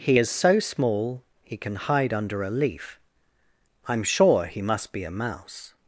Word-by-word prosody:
"He 130 -4 +6
is 120 -1 +4
so 185 +4 +5
small 125 - -2 0.2
he 115 - -11
can 105 0 -7
hide 135 +3 0
under 105 -1 -3
a 95 - -4
leaf. 135 +3 -4 0.9
I'm 115 -3 -1
sure 190 - +5
he 85 +4 -9
must 110 +1 -3
be 100 - -6
a 85 - -8
Mouse." 115 +5 -8
115 Hz, 175 wpm, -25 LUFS, 105-130 Hz, 0.9 s, He